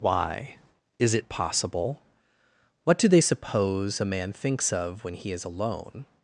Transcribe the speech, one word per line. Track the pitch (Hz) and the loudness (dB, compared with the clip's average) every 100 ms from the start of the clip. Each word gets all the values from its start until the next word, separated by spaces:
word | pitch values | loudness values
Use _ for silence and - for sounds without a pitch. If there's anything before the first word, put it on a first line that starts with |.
Why, | 98 92 82 82 139 - _ _ _ _ | 2 2 0 -4 -10 -18 _ _ _ _
is | 120 | 2
it | 110 - | 2 -2
possible? | - 85 - 98 90 95 143 _ _ _ _ _ _ _ _ | -4 -2 -2 -4 -4 -4 -6 _ _ _ _ _ _ _ _
What | - 175 | 0 4
do | 220 | 8
they | 180 | 6
suppose | - 135 - 113 98 95 101 - | 6 0 0 2 2 0 -2 -2
a | 101 | -2
man | 95 92 | -2 -6
thinks | - 139 135 - | -4 -4 -2 -2
of | 90 87 98 | -2 -4 -6
when | 90 | -10
he | 87 104 | -8 -8
is | 90 | -8
alone?" | 92 87 110 85 85 110 135 _ | -8 -4 -4 -4 -10 -16 -18 _